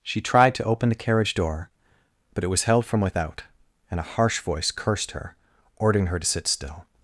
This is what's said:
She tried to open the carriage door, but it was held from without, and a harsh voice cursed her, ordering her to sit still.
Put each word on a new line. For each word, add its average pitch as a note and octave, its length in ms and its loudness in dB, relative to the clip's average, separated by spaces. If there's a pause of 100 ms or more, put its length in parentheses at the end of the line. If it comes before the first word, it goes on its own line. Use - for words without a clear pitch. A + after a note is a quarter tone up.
She - 180 -6
tried B2+ 340 6
to - 80 -6
open A2+ 260 2
the A2+ 60 2
carriage A2 380 0
door, E2 360 -2 (640)
but F#2+ 100 -4
it F2 60 -2
was F#2 140 0
held A#2 220 4
from A2 160 0
without, F2 420 -2 (460)
and F2 100 -4
a D#2+ 40 -4
harsh - 360 -2
voice D#2 320 -4
cursed - 400 -4
her, - 240 -12 (400)
ordering G2+ 320 2
her F2 120 -4
to D#2+ 80 -4
sit - 220 -4
still. C#2+ 380 -8 (180)